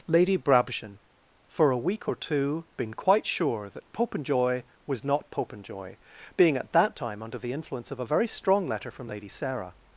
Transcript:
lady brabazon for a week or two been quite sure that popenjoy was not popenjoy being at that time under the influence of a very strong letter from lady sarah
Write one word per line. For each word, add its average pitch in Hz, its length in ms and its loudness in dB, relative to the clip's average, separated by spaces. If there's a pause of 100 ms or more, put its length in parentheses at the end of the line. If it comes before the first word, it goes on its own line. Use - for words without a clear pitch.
lady 180 300 4
brabazon 123 600 2 (500)
for 151 220 4
a 127 80 2
week 170 300 -2
or 196 80 -2
two 147 480 -2 (140)
been 110 160 -4
quite - 320 2
sure 113 440 -2
that - 220 -14
popenjoy 127 720 0 (240)
was 127 160 -4
not 143 280 0
popenjoy 101 680 -8 (400)
being 165 180 6
at 113 160 -6
that 196 240 4
time 107 260 -6
under 113 160 -8
the 120 140 -6
influence 135 400 -8
of 120 80 -8
a 123 60 -4
very 170 220 0
strong 190 400 0
letter 117 220 -4
from 120 180 -12
lady 107 240 -10
sarah 113 460 -6 (220)